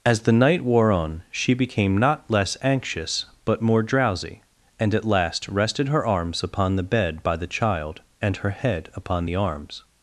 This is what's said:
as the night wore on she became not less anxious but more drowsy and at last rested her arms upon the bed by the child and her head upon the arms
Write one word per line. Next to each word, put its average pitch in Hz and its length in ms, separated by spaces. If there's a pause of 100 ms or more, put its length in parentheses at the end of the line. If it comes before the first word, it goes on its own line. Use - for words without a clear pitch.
as 117 180
the 120 100
night 131 320
wore 117 280
on 80 380
she - 240
became 110 420
not 131 320
less 101 360
anxious 131 640 (180)
but 110 160
more 113 220
drowsy 110 580 (380)
and 107 160
at 107 100
last 95 420
rested 110 420
her 143 180
arms 85 360
upon 95 320
the 92 140
bed 85 320
by 85 140
the 82 120
child 80 540 (180)
and 98 180
her 101 120
head 98 460
upon 87 300
the 87 120
arms 80 480 (200)